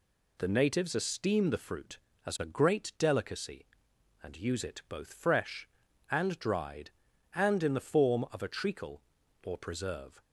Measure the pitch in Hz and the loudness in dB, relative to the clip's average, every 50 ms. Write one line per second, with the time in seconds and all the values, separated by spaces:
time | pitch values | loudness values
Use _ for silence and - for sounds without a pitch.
0 | _ _ _ _ _ _ _ - 92 90 98 123 143 147 - 175 185 165 - 110 | _ _ _ _ _ _ _ -4 -2 2 4 4 4 4 2 0 -2 0 -2 -2
1 | - - - - - 190 208 214 202 165 113 - - - 92 76 67 - - - | -2 -2 -6 -2 0 2 2 4 4 2 0 0 -2 -8 -8 -8 -8 -14 -18 -20
2 | _ _ _ _ _ - - - 82 78 - - 139 170 208 214 - - _ _ | _ _ _ _ _ -8 -6 -6 -6 -8 2 4 4 4 4 0 -4 -10 _ _
3 | 160 156 143 120 - - 90 - - - 71 65 - _ _ _ _ _ _ _ | 2 4 4 2 0 -2 -8 -8 -8 -10 -12 -16 -18 _ _ _ _ _ _ _
4 | _ _ _ _ - 73 71 82 98 120 127 113 - 78 - - _ _ 87 76 | _ _ _ _ -16 -16 -12 -4 -2 0 0 0 -4 -6 -10 -12 _ _ -8 -8
5 | 71 - - - - 170 160 120 - - - - - _ _ _ _ _ _ _ | -8 -10 -16 -2 2 4 4 4 2 -2 -12 -12 -14 _ _ _ _ _ _ _
6 | _ - 139 151 180 196 170 - - 113 101 87 76 73 71 73 73 - _ _ | _ -2 -2 0 0 0 -2 -2 0 0 0 0 -2 -6 -10 -12 -14 -16 _ _
7 | _ _ _ _ _ _ - 165 196 208 208 190 165 147 135 127 - - - 156 | _ _ _ _ _ _ -2 0 2 2 4 4 2 2 2 0 -2 4 6 6
8 | 143 127 120 117 127 - - 113 104 95 - - - 208 - - - 76 71 - | 6 6 4 2 0 -4 -6 -8 -6 -6 -4 -2 -4 -4 -4 -4 -10 -12 -12 -16
9 | _ _ _ _ _ _ _ _ - 95 87 - - 98 85 80 98 95 87 73 | _ _ _ _ _ _ _ _ -8 -8 -8 -6 -6 -8 -6 -4 -4 -4 -6 -6
10 | 67 65 - - _ _ | -10 -14 -18 -20 _ _